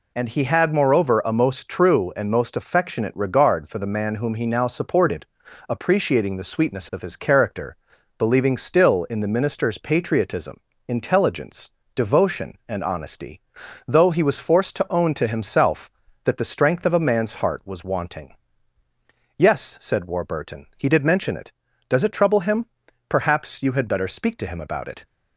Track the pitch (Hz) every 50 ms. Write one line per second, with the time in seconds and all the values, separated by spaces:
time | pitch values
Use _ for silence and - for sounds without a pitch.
0 | _ _ _ 123 123 113 - 151 139 127 160 165 165 156 156 151 143 135 139 170
1 | 175 127 117 110 - 110 110 113 123 135 135 - - - - - 175 185 165 117
2 | 92 87 - 95 104 104 110 120 120 - - 127 - - - 175 180 - - -
3 | 107 95 - 92 101 95 90 135 147 127 95 82 76 - - 104 101 98 101 104
4 | 107 107 107 104 120 113 110 110 120 113 117 120 127 120 - - - - - 180
5 | 180 151 87 76 - _ _ _ _ - - - - - - - - - 185 208
6 | - - 139 117 101 98 95 92 92 - - - 160 151 - 95 - - - 87
7 | - 87 85 - - - 143 139 120 101 _ - 73 65 - _ _ _ _ _
8 | _ _ _ _ 113 110 123 131 127 135 131 113 - - - 180 185 147 104 90
9 | 85 - 113 107 104 101 107 120 139 135 - - 147 120 101 - - - 156 170
10 | 175 - 165 127 95 - - 90 80 69 - _ _ _ _ _ _ - 120 117
11 | - - 185 202 185 120 95 - 65 53 - - - - _ _ _ _ _ -
12 | 120 98 123 160 196 185 - - - 60 - _ _ - 113 98 80 90 92 85
13 | 76 71 - - - 64 82 _ _ _ _ - - - - - _ - 123 156
14 | 175 185 156 170 160 143 131 - - - 160 180 196 - - - 202 - - 175
15 | 175 165 143 - 123 110 110 113 107 - - 156 139 90 76 - - - _ _
16 | _ _ _ _ _ 131 123 - 117 - - - 147 151 175 170 - 175 165 170
17 | 165 139 117 113 113 107 - - - 87 76 - _ 98 95 87 - 92 95 90
18 | 87 87 - - 71 65 - _ _ _ _ _ _ _ _ _ _ _ _ _
19 | _ _ _ _ _ _ _ - 156 208 208 - - - - - - - - 104
20 | 87 87 87 90 85 - 87 78 76 - - 71 - _ _ _ - 135 156 156
21 | 135 151 175 190 - - 95 62 - - _ _ _ _ _ _ _ _ 127 131
22 | 170 214 - - 202 196 208 208 170 208 208 226 233 _ _ _ _ _ _ _
23 | _ _ - 139 - 156 147 156 - - - - - 135 123 139 127 101 104 92
24 | 92 95 - - - 233 226 - 104 85 90 85 76 - 80 71 64 - - -
25 | - _ _ _ _ _ _